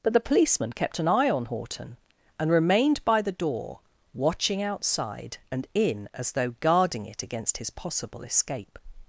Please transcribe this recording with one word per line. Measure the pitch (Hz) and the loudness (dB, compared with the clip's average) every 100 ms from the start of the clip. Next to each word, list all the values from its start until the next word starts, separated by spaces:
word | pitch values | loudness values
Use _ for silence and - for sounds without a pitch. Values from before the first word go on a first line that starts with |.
But | 220 | 4
the | 226 - | 2 4
policeman | 311 320 - 113 | 4 4 2 0
kept | - - - | -4 -4 0
an | 160 | 2
eye | 214 277 | 2 2
on | 143 | 0
Horton | 113 117 110 - 120 - _ _ _ - | -2 -6 -8 -10 -12 -16 _ _ _ -4
and | 156 | 2
remained | 165 165 202 285 294 | 4 6 4 4 2
by | - 220 | 2 2
the | 202 | 0
door, | 185 160 113 - - _ _ _ | -2 -2 -2 -6 -12 _ _ _
watching | 123 143 170 - 196 | 0 0 0 -2 -2
outside | 202 202 - - 117 113 120 - _ | -2 -2 -2 -2 -4 -8 -12 -14 _
and | 131 - | -6 -2
in | 202 208 104 101 | 0 0 0 -8
as | - 123 | -6 -4
though | - 123 120 | -2 -2 0
guarding | 160 175 185 117 104 | 2 4 2 -2 -8
it | - | -10
against | - 117 104 - | -8 -4 -4 -4
his | 113 | -8
possible | - 170 - - 117 | -8 -6 -6 -6 -10
escape. | - - - 131 101 - - - | -2 -2 -2 -8 -8 -16 -16 -14